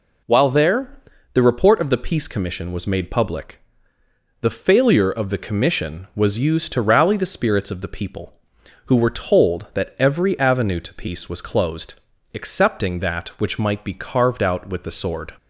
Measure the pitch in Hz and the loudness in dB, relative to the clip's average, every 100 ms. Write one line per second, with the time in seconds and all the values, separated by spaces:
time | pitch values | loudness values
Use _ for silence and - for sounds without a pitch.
0 | _ _ - 120 139 139 156 226 269 - | _ _ 2 4 4 4 2 0 -4 -16
1 | - _ _ 135 123 120 196 220 151 127 | -20 _ _ 4 4 4 4 4 2 -2
2 | - 160 - - 90 - 87 87 101 95 | 0 -2 -2 -4 -4 -6 -6 -6 -2 -2
3 | 87 120 101 82 - - _ _ _ _ | -2 -2 -2 -4 -10 -20 _ _ _ _
4 | _ _ _ _ 117 - - 202 262 135 | _ _ _ _ -4 -2 2 4 6 4
5 | 95 113 101 98 - 104 139 - 80 80 | 2 -2 -4 -6 -4 -2 0 -2 -6 -10
6 | 92 - 104 104 143 160 - - 107 117 | -12 -2 0 0 0 0 -2 -2 2 2
7 | 170 208 185 - 113 101 - 92 98 - | 2 2 0 0 0 0 -2 -8 -8 -8
8 | 101 - 85 _ _ _ - _ - 123 | -8 -10 -16 _ _ _ -20 _ 0 2
9 | 117 - - 196 101 87 - - 95 - | 2 -2 2 4 4 2 -6 -6 -6 0
10 | 135 151 190 185 135 127 110 87 - - | 0 2 -2 2 0 2 0 -2 -6 -10
11 | 90 87 - 90 - 113 87 82 - - | -8 -8 -6 -8 -2 -2 -2 -4 -12 -14
12 | _ _ _ - - - 202 - 95 90 | _ _ _ -6 -2 2 0 0 -4 -2
13 | 87 85 - - 104 - 107 104 98 - | -4 -4 -8 -6 -4 -2 -2 -2 -6 -10
14 | - 127 123 117 95 90 95 90 85 - | -4 0 0 2 -2 -2 -6 -8 -2 -2
15 | 92 80 80 - | 0 -6 -10 -16